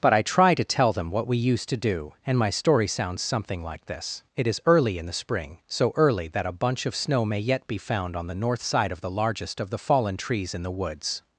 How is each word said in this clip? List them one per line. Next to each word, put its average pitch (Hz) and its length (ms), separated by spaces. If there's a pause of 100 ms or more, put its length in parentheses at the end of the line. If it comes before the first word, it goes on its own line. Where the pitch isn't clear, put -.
But 131 120
I 107 100
try 185 320
to - 80
tell 117 300
them 85 180
what 110 160
we 123 100
used 120 320
to 131 80
do 90 380 (120)
and 131 120
my 110 100
story 113 400
sounds 92 340
something 101 400
like 80 220
this: - 400 (100)
"It 117 140
is 107 160
early 135 340
in 80 60
the 85 80
spring, 85 460 (100)
so - 260
early 113 340
that 90 180
a 90 100
bunch 123 300
of 123 100
snow 120 300
may 107 140
yet 127 280
be 104 80
found 92 400
on 85 100
the 87 140
north 120 220
side 107 300
of 87 100
the 92 80
largest 104 500
of 104 80
the 104 100
fallen 110 380
trees 95 380
in 87 80
the 92 100
woods. 87 500 (160)